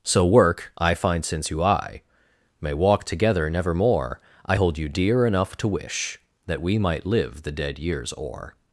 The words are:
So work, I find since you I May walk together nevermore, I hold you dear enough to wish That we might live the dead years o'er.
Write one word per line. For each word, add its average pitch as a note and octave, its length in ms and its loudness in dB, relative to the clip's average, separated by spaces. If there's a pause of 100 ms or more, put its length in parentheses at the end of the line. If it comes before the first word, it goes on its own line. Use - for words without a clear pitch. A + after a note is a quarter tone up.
So F#2 220 4
work, F2+ 540 4
I E2+ 160 4
find E2+ 280 0
since - 280 -6
you D#2+ 100 -4
I F#2+ 400 0 (580)
May D2 140 -4
walk F#2+ 300 4
together E2 480 0
nevermore, E2+ 680 0 (280)
I F#2+ 80 2
hold F2+ 260 2
you D#2 100 -4
dear G2+ 380 2
enough F#2+ 320 0
to A2+ 80 -2
wish - 540 -6 (260)
That E2 160 -4
we G2 160 0
might F2 280 0
live D2 360 -2
the D#2 80 -8
dead D2 280 -6
years D2 380 -6
o'er. - 380 -12 (180)